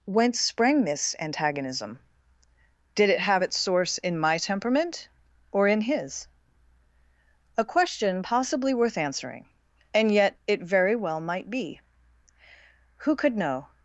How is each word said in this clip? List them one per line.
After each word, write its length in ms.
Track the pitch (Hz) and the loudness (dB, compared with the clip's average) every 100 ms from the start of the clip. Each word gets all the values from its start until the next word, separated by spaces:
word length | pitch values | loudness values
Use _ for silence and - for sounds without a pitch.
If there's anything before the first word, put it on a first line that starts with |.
Whence 340 | - 202 240 233 | 0 2 2 2
sprang 460 | - - 240 294 | -4 2 2 4
this 300 | 185 147 - - | 2 -2 -4 -4
antagonism? 800 | 160 147 151 143 135 127 104 123 _ _ _ _ _ _ _ _ _ | -6 -2 -2 -2 -6 -8 -10 -14 _ _ _ _ _ _ _ _ _
Did 140 | - 208 | 2 4
it 100 | 180 | 4
have 240 | 180 190 | 2 2
its 160 | 180 - | 0 -2
source 400 | - 180 175 - | 0 0 0 -2
in 180 | 180 165 | -4 0
my 200 | 156 165 | 0 0
temperament, 720 | - 196 233 262 339 - - _ _ _ _ | -2 -4 0 0 0 -8 -18 _ _ _ _
or 160 | 196 202 | 0 2
in 140 | 214 | 2
his? 460 | 220 294 139 - - _ _ _ _ _ _ _ _ _ _ _ _ - | 0 -2 -4 -12 -16 _ _ _ _ _ _ _ _ _ _ _ _ -4
A 80 | |
question 600 | 226 349 349 - 202 185 | 0 2 0 0 -2 -2
possibly 520 | 185 240 262 294 269 | -2 -2 0 -2 0
worth 240 | 247 233 196 | 2 0 0
answering 480 | 147 139 127 123 - _ _ _ _ 214 | -4 -4 -10 -14 -20 _ _ _ _ 2
and 160 | 220 | 4
yet 240 | 208 196 - - | 4 4 0 -4
it 140 | 208 | -2
very 320 | 170 190 185 | 2 2 4
well 280 | 233 185 160 | 2 -2 -4
might 280 | 165 185 190 | -4 -6 -6
be. 300 | 254 202 - _ _ _ _ _ _ - - - _ _ _ | -6 -6 -10 _ _ _ _ _ _ -20 -20 -20 _ _ _
Who 180 | 285 302 | -2 2
could 180 | 294 | 2
know? 340 | 220 160 131 - _ | 0 -2 -4 -8 _